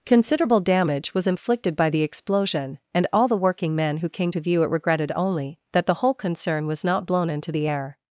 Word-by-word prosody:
Considerable 245 Hz, +1 st, +5 dB
damage 180 Hz, -6 st, +1 dB
was 190 Hz, 0 st, 0 dB
inflicted 185 Hz, 0 st, -1 dB
by 160 Hz, 0 st, +3 dB
the 155 Hz, 0 st, 0 dB
explosion, 155 Hz, -3 st, -1 dB
and 175 Hz, +1 st, +2 dB
all 225 Hz, +5 st, +5 dB
the 230 Hz, -4 st, +1 dB
working 185 Hz, -4 st, 0 dB
men 155 Hz, -1 st, 0 dB
who 170 Hz, +1 st, -4 dB
came 175 Hz, +1 st, -2 dB
to 175 Hz, -1 st, -2 dB
view 170 Hz, 0 st, +2 dB
it -, -, -1 dB
regretted 160 Hz, -1 st, 0 dB
only 165 Hz, -5 st, -3 dB
"that 180 Hz, -, +3 dB
the 180 Hz, -, +2 dB
whole 255 Hz, +8 st, +2 dB
concern 165 Hz, -7 st, -3 dB
was 155 Hz, +1 st, -3 dB
not 180 Hz, +1 st, 0 dB
blown 180 Hz, -2 st, 0 dB
into 150 Hz, +2 st, -4 dB
the 155 Hz, -1 st, -1 dB
air." 145 Hz, -1 st, -4 dB
175 Hz, 210 wpm, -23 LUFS, 155-190 Hz, -, Considerable